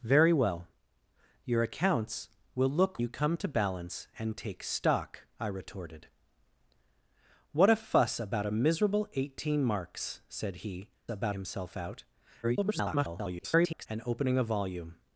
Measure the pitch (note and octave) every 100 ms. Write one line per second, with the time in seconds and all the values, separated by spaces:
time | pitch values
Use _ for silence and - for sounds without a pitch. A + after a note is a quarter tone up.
0 | A2+ C#3+ E3 E3 G#2+ F2 F2 _ _ _
1 | _ _ _ _ - A#2 A#2 - F#3+ C#3+
2 | G#2+ - - _ _ B2+ C3+ D3 F#3+ -
3 | A#2+ - D3+ E3+ F3 B2 G2+ F#2 F2 -
4 | - - A2 G#2+ A2+ F2+ - - D#3+ A#2+
5 | D#2 - - _ G#2 F#2+ - F#2+ E2 D2+
6 | - _ _ _ _ _ _ _ _ _
7 | _ _ _ _ _ C#3+ G3+ A3 - D#3
8 | A#2+ - G2+ G#2+ G#2 G#2+ C#3 E3 G#3 G#3
9 | G3+ C#3 C#3 - D3+ D3+ B2+ G#2 F2 -
10 | - - _ - G2+ F2+ G#2+ F2+ G2+ _
11 | - G2+ G#2+ G2 F#2+ G#2 F#2 G2 F2 G#2+
12 | _ _ _ - A#2 B2+ G3 G#3 G3+ C#3
13 | C#3+ E2+ F#2 F2+ - E3 F3 - - A2
14 | B2 A#2+ C3 B2+ A2+ G#2+ F#2+ F2+ E2 E2+
15 | _